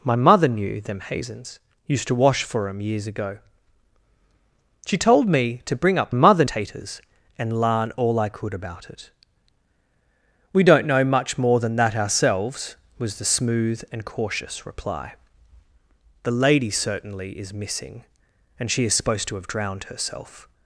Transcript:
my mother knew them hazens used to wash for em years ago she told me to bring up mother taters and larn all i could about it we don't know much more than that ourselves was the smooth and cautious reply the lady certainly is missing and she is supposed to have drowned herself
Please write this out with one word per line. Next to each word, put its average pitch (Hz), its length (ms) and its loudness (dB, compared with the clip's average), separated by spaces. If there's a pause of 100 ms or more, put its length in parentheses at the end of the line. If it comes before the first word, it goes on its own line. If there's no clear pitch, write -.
my 120 120 0
mother 160 320 6
knew 107 340 -4
them 101 180 -8
hazens 120 600 -10 (260)
used 139 220 -2
to 127 80 0
wash 127 260 4
for 107 260 -4
em 98 140 -8
years 107 240 -4
ago 104 320 -8 (1500)
she 196 100 0
told 240 300 6
me 123 380 2
to 143 100 -2
bring 180 240 2
up 123 160 -2
mother 160 320 6
taters - 560 -6 (380)
and 113 200 -2
larn 113 340 2
all 117 280 0
i 107 80 0
could 104 260 -8
about 90 360 -12
it - 200 -20 (1400)
we 190 120 4
don't 156 220 8
know 135 200 4
much 131 320 0
more 123 240 4
than 113 160 -2
that 113 180 2
ourselves 107 800 0 (220)
was 110 220 -6
the 107 60 -8
smooth 113 640 0
and 110 140 -10
cautious - 600 -8
reply 76 500 -8 (1080)
the 120 80 -2
lady 127 400 2
certainly 98 680 -6
is 98 140 -12
missing 104 500 -10 (560)
and 113 100 -4
she 131 140 0
is 104 100 0
supposed - 360 -2
to 107 60 -6
have 92 120 -10
drowned 98 380 -6
herself - 640 -12 (160)